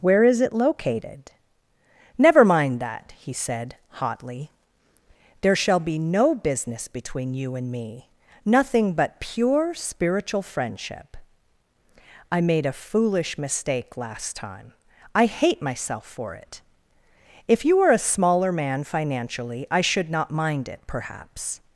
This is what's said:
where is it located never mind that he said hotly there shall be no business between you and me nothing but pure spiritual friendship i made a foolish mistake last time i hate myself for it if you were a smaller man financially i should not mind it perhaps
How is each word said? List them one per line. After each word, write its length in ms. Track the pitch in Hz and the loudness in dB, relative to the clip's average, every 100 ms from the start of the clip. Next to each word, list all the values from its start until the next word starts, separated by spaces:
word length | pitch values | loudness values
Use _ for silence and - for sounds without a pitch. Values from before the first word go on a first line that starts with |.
where 220 | 180 196 | 6 6
is 180 | 233 240 | 6 4
it 100 | 254 | 0
located 800 | 220 262 311 - 208 - 139 - _ _ _ _ _ _ _ _ - | 2 0 0 -2 -4 -6 -18 -20 _ _ _ _ _ _ _ _ 4
never 260 | 302 320 | 8 8
mind 360 | 214 170 143 120 | 8 6 2 -2
that 340 | 120 110 - | -6 -10 -16
he 180 | - - | -18 -12
said 420 | 127 - 117 123 - _ - | -8 -6 -6 -8 -14 _ -6
hotly 520 | 123 113 123 123 151 _ _ _ _ _ _ _ _ _ | -6 -6 -12 -12 -14 _ _ _ _ _ _ _ _ _
there 140 | 190 | 2
shall 240 | 190 - 180 | 2 2 2
be 200 | 160 156 | 0 -2
no 340 | 160 190 285 | 0 4 2
business 540 | 269 156 131 - 113 - | 2 0 -2 -4 -10 -10
between 480 | 123 - 135 127 | -10 -8 -6 -6
you 200 | 131 131 | -6 -6
and 160 | 127 127 | -6 -6
me 380 | 123 110 120 _ _ _ - | -6 -8 -12 _ _ _ -6
nothing 500 | 208 247 269 233 208 | 2 2 4 2 2
but 260 | 165 143 _ | 2 -2 _
pure 560 | - - 240 285 330 | -10 -2 2 2 0
spiritual 680 | 339 - - 170 190 202 202 | -4 -10 -2 0 0 -2 -6
friendship 760 | 190 - 120 95 - - - - - _ _ _ _ _ _ _ - - _ | -4 -6 -6 -6 -12 -14 -14 -18 -20 _ _ _ _ _ _ _ -20 -20 _
i 100 | 175 | 0
made 240 | 170 160 | 2 2
a 80 | 143 | 0
foolish 640 | - - 214 226 190 160 - | -6 -2 0 2 0 -4 -6
mistake 580 | 139 - - 127 - | -6 -4 -2 -4 -6
last 400 | - 117 107 - | -12 -10 -10 -12
time 380 | - 104 98 113 _ _ _ - | -10 -12 -14 -18 _ _ _ -4
i 140 | 208 233 | 0 0
hate 340 | - 330 - | 2 0 2
myself 460 | 143 123 - 110 - | -6 -6 -8 -8 -10
for 260 | - 110 | -10 -10
it 300 | 82 - - _ _ _ _ _ _ _ - - | -10 -16 -20 _ _ _ _ _ _ _ -16 0
if 160 | 226 | 2
you 140 | 294 381 | 4 4
were 140 | 370 | 6
a 80 | 226 | 4
smaller 520 | - - 180 180 185 | 2 2 4 4 2
man 320 | 175 139 135 | -2 -2 -4
financially 840 | 147 160 151 131 120 - 120 120 143 | -4 -4 -2 -4 -6 -8 -8 -10 -2
i 120 | 170 | 0
should 280 | 180 202 160 | 0 -2 -2
not 220 | 160 - | -4 -2
mind 360 | 156 160 147 123 | -2 -2 -4 -6
it 200 | - - | -12 -8
perhaps 720 | 123 - - - - - - _ | -8 -8 -14 -16 -12 -10 -10 _